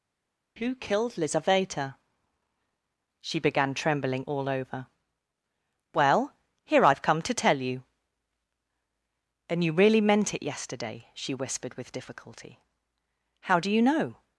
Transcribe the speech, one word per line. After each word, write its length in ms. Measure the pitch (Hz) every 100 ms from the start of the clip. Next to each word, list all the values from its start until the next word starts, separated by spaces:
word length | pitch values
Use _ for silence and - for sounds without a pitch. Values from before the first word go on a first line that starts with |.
| _ _ _ _ _ -
who 160 | 233
killed 420 | 254 - 208 240 180
Lizaveta." 800 | 151 - - 190 190 - 135 - _ _ _ _ _ _ _ _ _ _ _ _
She 180 | - 165
began 340 | 151 147 139
trembling 520 | 131 160 143 131 131
all 240 | 135 143 135
over. 380 | 135 131 131 127 _ _ _ _ _ _ _ _ _ _
"Well, 400 | - 139 170 277 _ _ _
here 220 | - 302
I've 160 | 170 139
come 200 | - 165
to 100 | -
tell 280 | 240 220 143
you." 220 | 127 127 _ _ _ _ _ _ _ _ _ _ _ _ _ _ _ _ -
"And 140 | 170
you 100 | 165
really 280 | 156 208 220
meant 320 | 208 208 202
it 100 | -
yesterday?" 680 | - - - 131 113 117 -
she 200 | - -
whispered 420 | 131 123 - 127
with 160 | - 123
difficulty. 680 | 127 - - 120 110 - 123 _ _ _ _ _ _ _ _
"How 180 | - 175
do 120 | 175
you 100 | 214
know?" 360 | 240 311 135 110 _